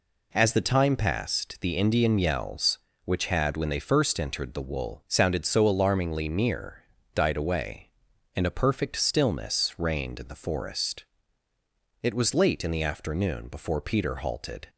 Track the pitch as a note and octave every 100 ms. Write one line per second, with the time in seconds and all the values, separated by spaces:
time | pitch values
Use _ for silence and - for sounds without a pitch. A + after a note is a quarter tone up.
0 | _ _ _ G2 A2+ A2+ - C3+ C#3 C3+
1 | G2+ A#1 - - - - F2+ E2 G#2 A#2+
2 | A2+ G#2+ E2+ C2+ G1+ - - - _ _
3 | - F2+ - F2 D2+ D#2 D#2 D2 - C#3+
4 | D3+ - D2 - C2 C#2+ C2 C2+ A1+ A1
5 | _ - F#2+ F2+ - A2+ G#2+ F#2+ G2 F#2+
6 | E2+ D#2+ D#2 E2 A#2+ D2 G1+ - _ _
7 | _ - D#2 D2+ D#2 F2 A1 - - _
8 | _ _ _ - F2 - C3 C3+ C#3 -
9 | - D3+ C3+ C#2 G#1+ - - - E2 D#2
10 | B1+ B1 B1+ - - D2 G#1 - - -
11 | _ _ _ _ _ _ _ _ _ _
12 | - A#2 A#2 C#3+ F#3+ - E2 E2 D#2 D2+
13 | - D#2 G2 B1+ A#1+ B1+ - D2+ - A2
14 | F2 C#2 C#2 A#1 - G#1+ -